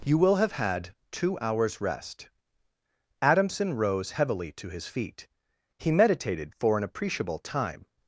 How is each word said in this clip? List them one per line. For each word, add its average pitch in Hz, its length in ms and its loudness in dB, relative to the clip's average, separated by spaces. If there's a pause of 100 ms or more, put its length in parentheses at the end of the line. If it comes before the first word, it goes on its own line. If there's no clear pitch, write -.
'You 147 140 2
will 185 200 6
have 208 160 0
had 92 420 -2 (160)
two 185 280 -2
hours 113 400 0
rest.' - 480 -6 (920)
Adamson 185 540 2
rose 98 380 0
heavily 101 400 -2
to - 160 -14
his 87 180 -10
feet. - 420 -8 (500)
He - 140 0
meditated 139 640 2
for 107 200 4
an 101 80 0
appreciable 95 540 -6
time. 92 460 -6 (220)